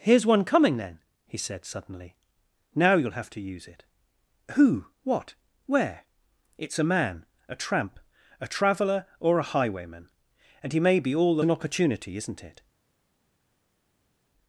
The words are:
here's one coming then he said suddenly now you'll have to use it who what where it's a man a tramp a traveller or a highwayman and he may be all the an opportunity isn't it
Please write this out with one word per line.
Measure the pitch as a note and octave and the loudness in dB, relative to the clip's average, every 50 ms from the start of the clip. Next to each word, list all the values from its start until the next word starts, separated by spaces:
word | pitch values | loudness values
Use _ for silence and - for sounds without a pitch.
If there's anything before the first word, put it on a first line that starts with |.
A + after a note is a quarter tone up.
| - | 6
here's | G#3 A#3+ B3+ - | 6 6 6 6
one | A3 A3+ G3+ F#3 | 4 4 4 4
coming | - C#4 E4+ D4+ G3+ C3+ | 4 4 4 6 4 2
then | A2+ G2+ F2+ E2 D#2+ _ _ _ _ _ | -2 -4 -8 -12 -16 _ _ _ _ _
he | _ - | _ -10
said | G#2+ - - G2+ F2 - | -10 -8 -8 -10 -10 -12
suddenly | - - G#2 - - G2 F2 F2+ F2 _ _ _ _ _ _ _ _ _ _ _ _ _ | -10 -12 -12 -12 -10 -16 -16 -16 -18 _ _ _ _ _ _ _ _ _ _ _ _ _
now | D3 E3+ F#3 G3 | 2 4 4 4
you'll | F3 C3 A2+ | 4 2 0
have | - A#2+ A2+ - | -4 -8 -10 -10
to | - A2 | -12 -12
use | G2 F#2+ F#2 F2+ - | -10 -10 -12 -12 -16
it | - E2+ - _ _ _ _ _ _ _ _ _ _ _ _ _ - - | -20 -20 -20 _ _ _ _ _ _ _ _ _ _ _ _ _ -4 4
who | - D4 A#3+ D3+ G2 - - _ _ _ | 6 6 6 6 0 -4 -12 _ _ _
what | C4 B3 E3 - - - _ _ _ _ _ _ | -4 -4 -4 -4 -10 -20 _ _ _ _ _ _
where | - C4+ C#4 G3 B2 E2 - _ _ _ _ _ _ _ _ _ _ _ | -2 0 0 0 -2 -6 -12 _ _ _ _ _ _ _ _ _ _ _
it's | - D#3 D#3 - - | -12 -12 -6 -2 -2
a | D#3 | 0
man | D#3+ F#3 F#3 C#3+ G2+ F2+ D#2+ - _ _ _ _ | 2 2 0 0 -2 -4 -10 -16 _ _ _ _
a | - - | -14 -10
tramp | - - - G3+ E3 A2 F#2+ _ - - _ _ _ _ _ - _ | -10 -6 -2 -2 -2 -2 -4 _ -18 -20 _ _ _ _ _ -14 _
a | A#2+ | -12
traveller | - - - G3+ G3 G3 - G#3 G3 G3 F#3+ F3+ _ _ _ | -10 -4 0 0 0 2 0 -2 -2 -2 -4 -6 _ _ _
or | - E3 E3+ | 0 0 2
a | E3+ - | 2 0
highwayman | - - C#3 B2+ A2+ F#2+ F#2 F2 E2+ E2 E2+ F2 _ _ _ _ _ _ _ _ _ _ _ - | -2 -2 0 0 0 -4 -8 -12 -14 -16 -18 -20 _ _ _ _ _ _ _ _ _ _ _ -10
and | C#3 C#3+ | -4 -2
he | D#3+ | 0
may | E3 F#3 F#3 F#3 | 2 2 2 2
be | C3+ C3 C3+ | 0 0 0
all | D#3+ F3 F3 E3 | 2 2 2 2
the | D#3 | 2
an | D#3 E3 | 2 2
opportunity | E3 D#3 - D3 - - F3+ D3+ A2 - - G2+ F2+ | 0 0 -2 -6 -2 0 2 0 0 -2 -6 -10 -10
isn't | G#2 - - G#2 - | -10 -8 -10 -12 -12
it | - E2 - - _ _ _ _ _ _ _ _ _ _ _ _ _ _ _ _ _ _ _ _ _ _ _ _ _ _ _ _ _ _ _ _ _ _ _ _ _ | -14 -20 -20 -20 _ _ _ _ _ _ _ _ _ _ _ _ _ _ _ _ _ _ _ _ _ _ _ _ _ _ _ _ _ _ _ _ _ _ _ _ _